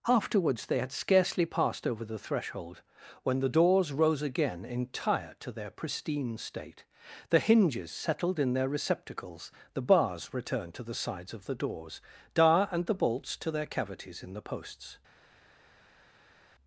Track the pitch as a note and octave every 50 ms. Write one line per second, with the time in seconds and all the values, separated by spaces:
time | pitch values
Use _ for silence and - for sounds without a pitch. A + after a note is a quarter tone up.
0 | _ - B3+ A3 - - - G3+ E3+ D#3 B2 - - - D3 B2+ B2 B2+ - -
1 | - - F#3+ F#3+ F3+ - - - E3+ E3+ - F3 D3+ B2 A2 - - C#3 A#2+ G#2+
2 | A#2 G#2 A2 G#2 - - D3+ A#2+ - - - G2 F2 E2+ E2+ - _ _ _ -
3 | - - - - _ B2+ C3 C3+ C3 C3 B2 D#3+ E3+ F3+ F#3 F#3+ F3+ D3 C#3 C#3
4 | D#3+ D#3 D#3 C#3 D3+ C#3+ B2+ - D3+ A#2+ F2+ F2 G2+ B2 B2 B2 B2+ - - -
5 | - G#3+ F#3+ G#2+ E2+ E2 - _ - C3 G#2+ A2+ G#2 G#2 - - - C3 - -
6 | - - D3 D3 C3+ A#2+ A2+ A2 - - - F#2 D#2 D#2 - - - _ _ _
7 | - - - - - _ - D#3 - - A3+ A#3 G3+ D#3+ A#2+ G2+ E2+ E2 - -
8 | - - D3 - - F3 F#3 D#3 C#3 B2+ B2 C3 C3 C3+ C#3+ C#3+ - - F3 -
9 | _ - B2 - - F2+ E2+ E2+ - - _ - - _ _ C#3 B2 C#3 G3 F3
10 | C3 G2 F2+ F2 - - - B2+ A#2+ - C3+ A#2 F2+ F2 - - A2+ A2+ G#2+ -
11 | - - G2 F2 F2+ - - G#2 - - C3+ C3 D3 B2 F#2+ E2 D#2+ D#2+ - -
12 | _ - - - - _ _ E3 E3 D#3+ D#3+ F#3 G3+ - F3+ E3+ F3 - F3 -
13 | D#3+ A#2+ A2+ C#3+ - - - - - E3 D3+ D3+ D3+ D3 - D#3 A2+ G2 F#2+ -
14 | - F#2 F2 - - F#2 F#2+ G#2 - - B2+ F2+ - - - _ - - - _
15 | _ _ _ _ _ _ _ _ _ _ _ _ _ _ _ _ _ _ _ _
16 | _ _ _ _ _ _ _ _ _ _ _ _ _